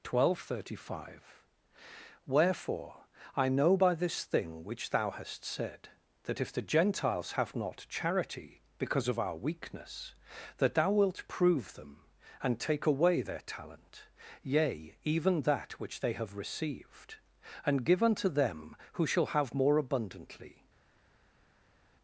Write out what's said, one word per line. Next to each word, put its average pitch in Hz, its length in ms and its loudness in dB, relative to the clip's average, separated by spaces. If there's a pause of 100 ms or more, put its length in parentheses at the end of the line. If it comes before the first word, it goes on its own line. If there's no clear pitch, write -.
Twelve 151 360 2
thirty 101 640 -8
five - 420 -20 (800)
Wherefore, 135 800 0 (280)
I 135 140 2
know 143 280 6
by 180 180 6
this 165 300 -4
thing 82 400 -2
which 110 260 -8
thou 107 220 0
hast - 340 -12
said, - 440 -8 (340)
that - 160 -2
if 127 120 -2
the 120 100 -2
Gentiles 139 720 0
have - 240 -2
not 107 340 -4
charity, - 720 -4 (180)
because 123 300 -2
of 113 100 0
our 92 180 -2
weakness, - 760 -8 (440)
that 131 160 2
thou 165 160 4
wilt 202 380 0
prove 175 460 2
them, 71 320 -18 (360)
and 120 160 0
take - 280 0
away 151 360 4
their 90 180 -6
talent, - 680 -14 (340)
yea, 127 600 0
even 160 400 2
that 135 360 0
which - 220 -8
they 120 120 0
have 101 240 -6
received, - 840 -8 (460)
and 139 200 2
give 180 180 6
unto 220 260 2
them 95 480 0 (180)
who 160 120 2
shall 156 200 2
have 143 280 0
more 143 240 4
abundantly. 98 840 -4 (1400)